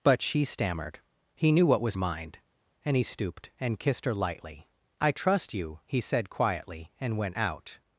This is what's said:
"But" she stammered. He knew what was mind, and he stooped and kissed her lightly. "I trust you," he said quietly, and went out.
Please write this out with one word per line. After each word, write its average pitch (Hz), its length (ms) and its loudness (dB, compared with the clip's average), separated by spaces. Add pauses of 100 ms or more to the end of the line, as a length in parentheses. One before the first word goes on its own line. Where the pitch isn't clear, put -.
"But" 135 240 6
she 147 180 2
stammered. 82 520 -4 (380)
He 156 160 4
knew 170 160 6
what 123 140 6
was 117 140 0
mind, 82 440 -4 (440)
and 147 120 0
he 127 80 2
stooped - 560 -6
and 117 180 -2
kissed - 280 -2
her 120 80 0
lightly. 82 540 -4 (320)
"I 151 120 2
trust - 420 0
you," 80 320 -4
he 131 140 0
said 117 300 -2
quietly, 85 720 -4
and 117 160 -2
went 101 220 -2
out. 101 400 -4 (200)